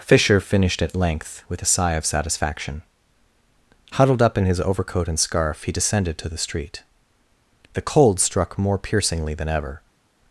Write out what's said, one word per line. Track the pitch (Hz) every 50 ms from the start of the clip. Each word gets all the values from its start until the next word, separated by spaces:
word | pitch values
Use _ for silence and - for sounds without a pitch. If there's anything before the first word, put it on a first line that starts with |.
Fisher | - - 135 131 - - 107 95
finished | - - - 98 95 90 - -
at | 87 78 -
length | 92 90 85 78 76 - - - - -
with | _ 90 -
a | -
sigh | - - - 90 85 80
of | 78 -
satisfaction. | - - 76 73 78 - - 80 76 73 - - - 69 78 - _ _ _ _ _ _ _ _ _ _ _ _ _ _ _ _ _ _ _ _ _ -
Huddled | - 135 135 131 117
up | 120 113 -
in | 110 95
his | 92 90 87
overcoat | 90 92 92 - 92 - - 92 85
and | 85 80 78
scarf | - - - 87 80 76 73 - -
he | -
descended | 85 92 - - - 104 95 85 78
to | - -
the | 85 82
street. | - - - - 82 71 - - - _ _ _ _ _ _ _ _ _ _ _ _ _ _ _ _ _ _ -
The | -
cold | - - - 156 143 113 92 87
struck | - - - 101 85 - -
more | - 98 101 101
piercingly | 98 - - - 104 - - 85 82 78 76 76
than | - 78
ever. | 78 80 76 71 67 69 - _ _ _ _ _ _ _ _ _ _